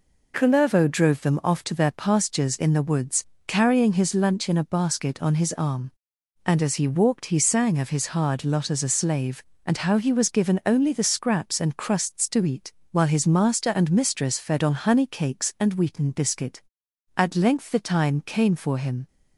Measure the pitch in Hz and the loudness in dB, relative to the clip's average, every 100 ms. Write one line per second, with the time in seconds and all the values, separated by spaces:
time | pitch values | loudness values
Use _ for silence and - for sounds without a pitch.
0 | _ _ _ - 254 277 294 185 156 147 | _ _ _ 0 4 4 4 4 2 4
1 | 160 143 147 143 160 170 - 165 156 - | 2 2 0 0 0 -2 -4 0 0 0
2 | 196 208 - - 135 - 160 156 147 147 | 0 0 0 -2 -2 0 0 2 0 -2
3 | 131 - - _ - 190 233 254 233 185 | -2 -6 -8 _ -4 0 2 4 2 2
4 | 185 196 196 190 - 170 156 175 175 - | 0 2 0 0 0 0 0 -2 -2 -2
5 | 139 139 156 156 165 - 156 131 127 _ | -4 -2 0 0 -2 -2 -4 -4 -8 _
6 | _ _ _ _ - 165 151 - 139 151 | _ _ _ _ -2 0 0 0 -2 2
7 | 226 254 - 165 - 226 240 156 135 147 | 2 0 -2 0 2 0 2 0 -2 -4
8 | - 170 151 135 143 151 - 143 135 - | -4 -2 0 0 -2 -2 -2 -4 -2 -2
9 | 165 147 127 131 - - - 160 170 214 | 0 -2 -4 -8 -16 -12 -6 -4 0 0
10 | 240 247 233 220 185 185 - 247 285 233 | 2 0 0 0 0 0 2 2 2 0
11 | 208 - 240 196 - - 160 - - 190 | -2 -2 0 -2 -2 -2 -2 -4 -2 -2
12 | - - - 233 180 131 - _ _ 175 | -2 -6 -2 0 0 -4 -10 _ _ 0
13 | 160 151 165 170 214 226 233 196 165 185 | 2 2 2 4 2 0 -2 0 2 2
14 | 269 - 135 - - 151 151 143 208 240 | 0 -2 -4 -4 -4 0 0 0 2 2
15 | 269 - 139 131 - - 208 185 165 - | 0 -2 -4 -2 -8 -2 -2 0 -2 0
16 | 143 139 143 - 127 - _ _ _ _ | -4 -2 -4 -4 -8 -10 _ _ _ _
17 | _ - 185 180 202 285 - 226 - 175 | _ -2 0 2 2 0 -2 -4 0 0
18 | 151 143 - 214 220 170 147 131 135 123 | 2 0 -2 0 0 0 -2 -4 -4 -6
19 | 135 _ _ | -10 _ _